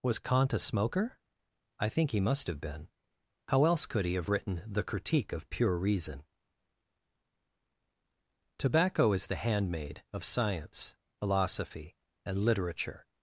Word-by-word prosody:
Was 120 Hz, -3 st, +3 dB
Kant 130 Hz, +1 st, +2 dB
a -, -, +2 dB
smoker? 155 Hz, -, +1 dB, 0.6 s
I 105 Hz, -, +1 dB
think 155 Hz, +7 st, +1 dB
he 110 Hz, -, 0 dB
must 135 Hz, +9 st, +2 dB
have 85 Hz, -5 st, -4 dB
been. 75 Hz, +1 st, -9 dB, 0.6 s
How 135 Hz, +3 st, +5 dB
else 170 Hz, -1 st, +4 dB
could 105 Hz, -, -1 dB
he 90 Hz, 0 st, -1 dB
have 90 Hz, +1 st, -2 dB
written 100 Hz, -3 st, -1 dB
"The 105 Hz, -1 st, -2 dB
Critique -, -, -1 dB
of -, -, -7 dB
Pure 90 Hz, -, +1 dB
Reason"? 85 Hz, -7 st, 0 dB, 2.4 s
Tobacco 155 Hz, -, +4 dB
is 95 Hz, 0 st, 0 dB
the -, -, -2 dB
handmaid 90 Hz, -10 st, -2 dB
of -, -, -6 dB
science, 100 Hz, -10 st, +1 dB, 0.2 s
philosophy, 95 Hz, -2 st, -1 dB, 0.3 s
and 95 Hz, -, -3 dB
literature. 100 Hz, -5 st, -1 dB
100 Hz, 135 wpm, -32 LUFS, 90-125 Hz, 2.4 s, How